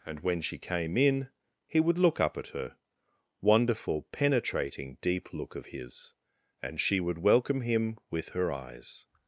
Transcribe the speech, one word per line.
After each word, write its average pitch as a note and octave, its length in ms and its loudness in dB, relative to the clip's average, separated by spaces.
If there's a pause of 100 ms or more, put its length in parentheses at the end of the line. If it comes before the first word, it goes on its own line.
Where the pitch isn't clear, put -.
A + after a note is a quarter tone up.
And D#2 160 -8
when F2 200 0
she E2 160 -6
came E2+ 400 -2
in, C3+ 320 2 (380)
he - 120 2
would E3 180 2
look F3 220 2
up D#2 180 2
at C2+ 120 -8
her, C2 260 -6 (640)
wonderful G#2+ 720 2
penetrating D2+ 880 -2
deep F2+ 300 0
look D2 240 -6
of C2+ 120 -8
his... - 500 -10 (480)
and D2+ 180 -6
she F#2+ 200 2
would E2+ 180 0
welcome B2 420 4
him A2+ 380 0 (120)
with E2 200 -4
her F#2 200 0
eyes. B1+ 560 -8 (220)